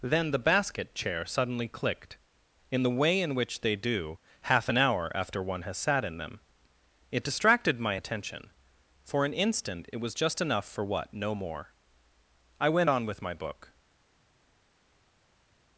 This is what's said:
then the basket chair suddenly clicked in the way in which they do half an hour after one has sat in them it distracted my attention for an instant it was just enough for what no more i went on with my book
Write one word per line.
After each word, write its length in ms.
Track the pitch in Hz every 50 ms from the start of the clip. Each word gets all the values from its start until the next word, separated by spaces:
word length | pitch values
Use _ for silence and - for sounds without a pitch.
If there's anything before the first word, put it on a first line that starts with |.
then 300 | - 123 147 165 165 156
the 80 | 139 131
basket 560 | 117 156 180 202 196 - - - 95 - _
chair 300 | - - 104 87 82 -
suddenly 420 | - - 131 127 123 123 120 120
clicked 500 | 117 - - - 120 90 - - _ - _ _ _ _ _ _ _ _ _ _ _
in 100 | 131 127
the 160 | 127 123 123
way 240 | 123 147 160 180 196
in 140 | 185 156 135
which 260 | 127 127 - - -
they 140 | - 113 107
do 420 | 101 104 120 120 113 80 78 78 - _ _ - _ -
half 240 | - 135 120 -
an 100 | - 117
hour 340 | 123 135 135 110 90 85 82 -
after 280 | 98 92 - - 101 92
one 180 | 95 92 90 87
has 140 | 101 95
sat 260 | - - 151 143 135 117
in 140 | 90 82
them 220 | 78 78 78 - - _ _ _ _ _ _ _ _ _ _ _ _ _ _
it 140 | - 123 -
distracted 560 | 143 - - - 214 233 240 - 175 135 117
my 160 | 117 110 98
attention 580 | 95 - - 113 107 - - - - - - _ _ _ _ _ _ _ _ _ _ _
for 200 | - - 143 139
an 100 | 143 -
instant 540 | 156 190 226 214 - - 107 92 85 - - -
it 40 |
was 180 | 117 117 117 -
just 260 | - 160 156 - -
enough 240 | 180 151 120 104 -
for 180 | - - - 104
what 300 | 98 101 87 - - -
no 220 | 104 104 107 107
more 400 | 101 95 85 80 73 73 - _ _ _ _ _ _ _ _ _ _ _ _ _ _ _ _ _ _
i 100 | 143 151
went 200 | 160 175 175
on 180 | 151 135 123 117
with 160 | 107 98 -
my 120 | 101 90 87
book 400 | 78 82 76 - _ - - _ _ _ _ _ _ _ _ _ _ _ _ _ _ _ _ _ _ _ _ _ _ _ _ _ _ _ _ _ _ _ _ _ _ _ _ _ _ _ _ _